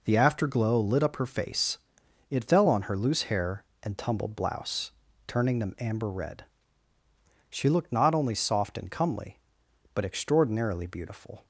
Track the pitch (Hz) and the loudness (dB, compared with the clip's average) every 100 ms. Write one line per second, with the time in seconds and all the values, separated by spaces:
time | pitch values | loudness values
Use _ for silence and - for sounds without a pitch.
0 | - 107 139 - 151 135 110 117 101 131 | 4 6 6 4 0 2 4 4 4 2
1 | 151 - 123 - - - - - _ _ | 2 -2 -4 -4 -4 -4 -4 -6 _ _
2 | _ _ _ 135 - 175 202 107 98 98 | _ _ _ -4 4 6 6 4 0 -2
3 | 120 160 - 101 90 98 _ _ 104 98 | 0 -2 -2 -2 -2 -4 _ _ -10 -6
4 | - 107 104 107 92 - - - - _ | -4 -2 -4 -4 -4 -4 -8 -8 -10 _
5 | _ _ - 120 123 123 101 - 113 110 | _ _ -4 0 0 0 -4 -4 -6 -4
6 | 110 95 80 - - _ _ _ _ _ | -4 -4 -8 -10 -20 _ _ _ _ _
7 | _ _ _ _ _ - 139 170 - 113 | _ _ _ _ _ -2 2 2 0 2
8 | 147 160 135 104 - 104 101 - 95 - | 4 4 0 -2 0 0 0 -6 -10 -4
9 | 165 110 - - _ _ _ _ _ - | -2 -2 -8 -18 _ _ _ _ _ -4
10 | 95 - - 151 135 110 113 87 87 87 | -4 -6 0 2 4 0 -2 -2 -6 -8
11 | 85 - - - | -10 -14 -16 -18